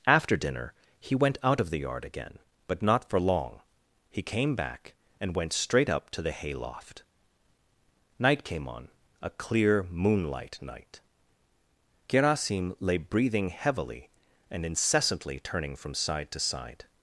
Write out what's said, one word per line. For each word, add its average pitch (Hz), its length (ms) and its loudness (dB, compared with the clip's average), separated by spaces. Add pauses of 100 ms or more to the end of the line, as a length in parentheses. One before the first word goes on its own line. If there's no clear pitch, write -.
After 139 280 6
dinner 64 380 -4 (260)
he - 160 -2
went 135 280 4
out 131 180 4
of 90 100 0
the 80 100 -2
yard 64 240 -6
again, - 340 -10 (300)
but 90 140 -2
not 110 260 2
for 95 120 4
long; 76 400 0 (500)
he 104 120 -4
came 127 340 -2
back, 67 380 -6 (260)
and 92 160 -2
went 82 160 0
straight - 380 2
up 76 220 -2
to 82 100 -6
the 80 100 -2
hay 73 220 -6
loft. - 480 -10 (1160)
Night 139 260 2
came 76 240 -6
on, 60 200 -12 (340)
a 95 80 -6
clear 104 600 2
moonlight 87 720 0
night. - 380 -14 (1080)
Gerasim 127 720 2
lay 90 160 2
breathing 104 540 0
heavily, 73 600 -4 (400)
and 82 140 -4
incessantly 82 760 0
turning 71 380 -4
from 71 180 -10
side 76 360 -4
to - 80 -8
side. - 460 -6 (180)